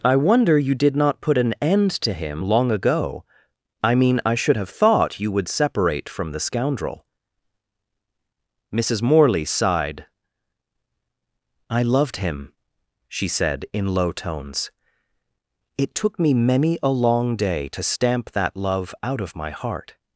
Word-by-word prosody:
"I 125 +2 +5
wonder 170 - +5
you 140 -1 +2
did 140 +1 +2
not 145 -1 +1
put 150 -3 +1
an 120 -2 +2
end 195 +6 +3
to 110 - 0
him 80 -1 -6
long 115 +5 +2
ago. 105 - -1 0.6
I 115 +2 +4
mean 125 0 +3
I 115 - +2
should 115 - +2
have 100 -3 -5
thought 215 - +3
you 105 +1 -2
would 100 -3 -1
separate 95 - 0
from 80 - -7
the 75 - -6
scoundrel." 125 - -3 1.7
Missus 115 0 -1
Morley 130 - +5
sighed. - - -1 1.6
"I 120 +1 +1
loved 130 +1 +1
him," 75 -7 -6 0.5
she - - -4
said - - -1
in 100 -2 -2
low 90 -2 0
tones. 75 -5 -6 1.1
"It 135 -1 -2
took 210 -3 -2
me 155 -4 +3
many 130 +7 +2
a 135 - +3
long 120 -2 +1
day 95 -9 -2
to - - -8
stamp 125 -1 0
that 95 -1 -2
love 95 0 -3
out 130 -2 -4
of 95 -1 -8
my 75 -2 -7
heart. 75 -3 -8
120 Hz, 150 wpm, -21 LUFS, 95-135 Hz, 1.7 s, I